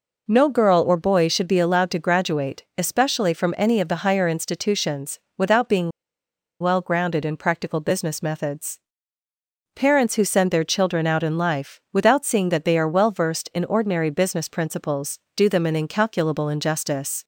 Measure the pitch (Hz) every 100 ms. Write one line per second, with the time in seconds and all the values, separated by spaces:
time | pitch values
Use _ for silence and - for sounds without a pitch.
0 | _ _ - 226 294 240 214 175 156 175
1 | 196 190 165 - 180 180 170 180 185 175
2 | 175 175 180 151 139 - _ - 170 -
3 | 180 - 190 165 175 - 214 226 165 170
4 | 196 196 175 160 - - - 202 170 143
5 | 139 - _ - 190 220 247 190 170 -
6 | _ _ _ _ _ _ 175 185 175 175
7 | 175 160 151 156 180 170 180 160 151 185
8 | 165 - 156 156 147 143 - - _ _
9 | _ _ _ _ _ _ _ - 269 285
10 | 240 - 196 196 185 170 160 - 185 170
11 | 160 160 160 160 175 143 143 - _ 196
12 | 214 285 - 220 180 165 170 165 160 175
13 | 220 185 160 165 - 175 175 214 208 170
14 | 156 147 185 170 - - 160 170 - 143
15 | 147 - _ - 202 190 165 160 156 214
16 | 220 - 160 151 151 151 156 156 - 139
17 | 139 -